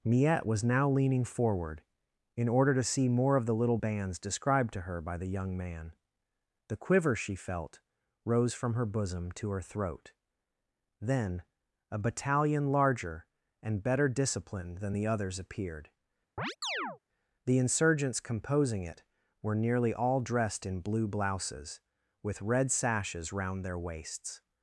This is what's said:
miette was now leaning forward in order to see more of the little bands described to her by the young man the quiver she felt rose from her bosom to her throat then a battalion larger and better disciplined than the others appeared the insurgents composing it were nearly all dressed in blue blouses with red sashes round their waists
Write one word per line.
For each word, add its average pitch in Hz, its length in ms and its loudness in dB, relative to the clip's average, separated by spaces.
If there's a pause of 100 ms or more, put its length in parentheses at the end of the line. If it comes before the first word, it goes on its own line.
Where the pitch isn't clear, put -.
miette 135 440 4
was 107 180 0
now 131 260 4
leaning 135 360 4
forward 87 580 0 (540)
in 117 100 2
order 131 260 4
to 127 100 2
see 131 260 2
more 127 260 4
of 123 100 2
the 113 100 2
little 117 220 2
bands 104 440 -2
described 127 560 0
to 95 80 -6
her 87 180 -6
by 87 160 -6
the 92 120 -6
young 95 280 -4
man 82 360 -8 (760)
the 110 80 -4
quiver 160 380 2
she 101 200 -4
felt 87 460 -8 (420)
rose 120 300 2
from 120 220 -2
her 123 100 0
bosom 90 480 -2
to - 180 -6
her 95 120 -2
throat 95 500 -6 (880)
then 104 420 0 (480)
a 110 60 -4
battalion 143 760 0
larger 123 560 2 (360)
and 107 200 -2
better 131 240 4
disciplined 95 720 -2
than 101 180 -4
the 104 120 0
others 101 320 -2
appeared 87 520 -8 (1500)
the 127 140 2
insurgents 143 640 2
composing 117 640 0
it 82 200 -10 (400)
were 107 120 0
nearly 117 380 2
all 127 280 0
dressed 117 440 0
in 92 160 -4
blue 107 280 0
blouses 98 720 -4 (420)
with 104 180 -4
red 123 300 2
sashes 98 640 -2
round 95 320 -4
their 90 140 -4
waists - 640 -10 (220)